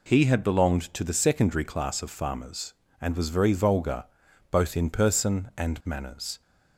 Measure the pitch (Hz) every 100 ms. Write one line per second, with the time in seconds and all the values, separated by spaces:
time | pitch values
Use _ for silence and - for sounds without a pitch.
0 | - 131 131 120 98 95 90 90 - -
1 | 85 - 156 147 98 80 76 85 69 -
2 | 76 - 73 64 64 - - _ _ _
3 | 87 85 80 85 104 95 104 98 78 62
4 | - _ _ _ _ 90 87 - 85 -
5 | 107 - 104 98 95 - 85 78 90 73
6 | 65 64 - - _ _ _